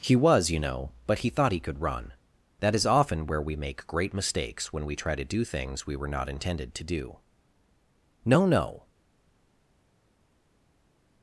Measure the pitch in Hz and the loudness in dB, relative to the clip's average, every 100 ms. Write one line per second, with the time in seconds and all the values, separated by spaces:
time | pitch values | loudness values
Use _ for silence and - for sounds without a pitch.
0 | - 127 156 131 85 80 73 64 71 - | 6 6 8 6 4 0 0 -4 -8 -8
1 | - 107 120 - 135 87 - 71 78 62 | -2 0 0 0 0 0 -4 -4 -4 -4
2 | 55 - _ _ _ _ 104 107 107 131 | -10 -18 _ _ _ _ 0 2 4 4
3 | 139 80 78 78 76 76 71 67 - 82 | 4 -2 -2 -2 -2 -4 -6 -8 -4 -2
4 | 95 98 - 90 60 - - 78 76 73 | -2 -2 -2 -4 -4 -8 -8 -6 -4 -4
5 | 82 71 69 104 117 71 65 67 - 69 | -4 -4 -2 -2 -2 -4 -6 -8 -6 -6
6 | 71 71 65 69 90 82 62 - 80 82 | -4 -4 -4 -4 -4 -4 -6 -10 -4 -4
7 | 64 - _ _ _ _ _ _ _ _ | -6 -14 _ _ _ _ _ _ _ _
8 | _ _ 110 147 190 123 58 - _ _ | _ _ 4 6 6 4 2 -8 _ _
9 | _ _ _ _ _ _ _ _ _ _ | _ _ _ _ _ _ _ _ _ _
10 | _ _ _ _ _ _ _ _ _ _ | _ _ _ _ _ _ _ _ _ _
11 | _ _ | _ _